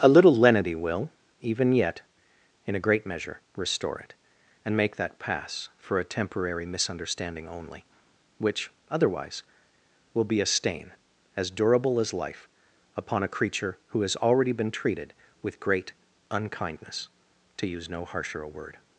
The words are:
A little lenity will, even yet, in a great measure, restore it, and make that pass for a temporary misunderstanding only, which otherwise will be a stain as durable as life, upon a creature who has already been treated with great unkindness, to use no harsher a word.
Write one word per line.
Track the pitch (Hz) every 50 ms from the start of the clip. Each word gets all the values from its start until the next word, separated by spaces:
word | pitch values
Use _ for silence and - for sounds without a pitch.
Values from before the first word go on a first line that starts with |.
| -
A | 135
little | 139 170 185 175 135
lenity | 113 117 123 113 104 87 87 82
will, | 80 85 82 82 95 147 160 _ _ _ _ _ _
even | - 117 113 117 131 127 127
yet, | 123 95 85 - - - _ _ _ _ _ _ _ _ _ _ _ _
in | - 101
a | 98
great | 95 107 107 110 107
measure, | 98 87 80 - 78 78 - _ _ _
restore | - 90 - - - - 76 - -
it, | - _ - _ _ _ _ _ _ _ _ _ _
and | 110 107
make | 107 104 104 -
that | - 95 85 - _
pass | - - 92 73 - - - - - - _ _
for | - - 101 92
a | 87
temporary | - - 117 104 92 - 104 90 90 85 85 85
misunderstanding | 87 90 90 - - 90 82 85 - - - 92 87 82 80 80
only, | 82 85 85 82 73 73 - _ _ _ _ _ _ _ _ _ _ _ _
which | 110 104 - - - - _ _ _ _
otherwise | 151 160 170 110 90 76 71 - - - - _ _ _ _ _ _ _ _ _ _ _ _ _ _
will | 113 110
be | 107 113 104
a | 98
stain | - - - - 113 87 73 71 90 - _ _ _ _ _ _ _ _
as | 101 92 92
durable | 92 92 107 113 123 123 131 135 123 117
as | 110 - -
life, | 90 78 71 73 - - _ _ _ _ _ _ _ _ _ _
upon | - 98 - 117 101
a | 98 92 -
creature | - 120 104 - - 110 95 92 _ _ _
who | - 113
has | 101 92 -
already | - 117 117 123 131 131 127
been | 120 113 110 110
treated | 110 - - 113 95 80 73 69 - _ _ _ _ _ -
with | 104 - _
great | - 101 98 95 92 - - _ _ _ _ _ _ _
unkindness, | 110 101 107 101 - - 101 85 78 76 - - - - - - _ _ _ _ _ _ _ _ _
to | - -
use | 95 87 85 82 80
no | 87 85 87
harsher | - - 87 76 - - 80
a | 76
word. | 76 76 78 78 78 - - _ _ _